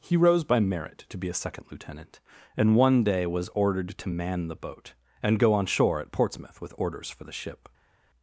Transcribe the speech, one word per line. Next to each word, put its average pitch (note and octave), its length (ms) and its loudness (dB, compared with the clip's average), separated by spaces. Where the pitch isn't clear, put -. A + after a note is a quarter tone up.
He F3 140 0
rose E3+ 260 6
by A#2+ 160 2
merit F#2 500 -2
to - 80 -10
be F2+ 120 -4
a E2+ 40 -6
second - 360 -8
lieutenant, - 500 -14
and A2 180 4
one B2+ 280 6
day F#2 240 2
was F2 220 -2
ordered F#2 500 0
to - 120 -8
man F2 380 -4
the D#2+ 100 -8
boat - 380 -14
and G#2+ 160 2
go A2 140 4
on G2 120 0
shore F2 340 0
at - 120 -12
Portsmouth - 500 -4
with E2+ 160 -12
orders F2 320 -6
for - 140 -16
the D#2 80 -16
ship. - 360 -12